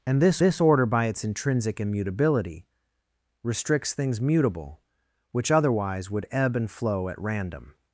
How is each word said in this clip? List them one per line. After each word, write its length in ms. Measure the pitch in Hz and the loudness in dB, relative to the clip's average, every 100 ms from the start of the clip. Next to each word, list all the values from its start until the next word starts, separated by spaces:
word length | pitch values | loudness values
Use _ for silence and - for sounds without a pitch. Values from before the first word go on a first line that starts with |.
And 160 | - 135 | 0 4
this 200 | 180 175 | 4 4
this 200 | 185 - | 2 4
order, 260 | 165 143 123 | 4 6 4
by 200 | 120 117 | 2 0
its 180 | 104 | -2
intrinsic 560 | 107 104 143 127 110 - | -4 -2 0 0 -2 -4
immutability, 840 | 104 104 98 98 151 135 90 80 - _ _ _ _ _ _ _ | -4 -2 -4 0 2 2 -2 -10 -18 _ _ _ _ _ _ _
restricts 520 | 117 113 - 151 - | -6 -4 0 -2 -2
things 260 | - 135 110 | -4 -4 -2
mutable 600 | 131 160 131 85 73 76 _ _ _ _ _ | 0 2 2 -2 -12 -18 _ _ _ _ _
which 200 | 123 120 | -4 2
otherwise 580 | 156 147 110 98 95 95 | 2 4 0 -2 -6 -4
would 160 | 104 - | -6 -4
ebb 260 | 135 131 120 | -2 0 0
and 140 | 113 | -6
flow 380 | - 117 98 92 | -4 -4 -2 -4
at 100 | - | -6
random. 560 | 104 107 92 78 62 _ _ | -6 -4 -6 -10 -16 _ _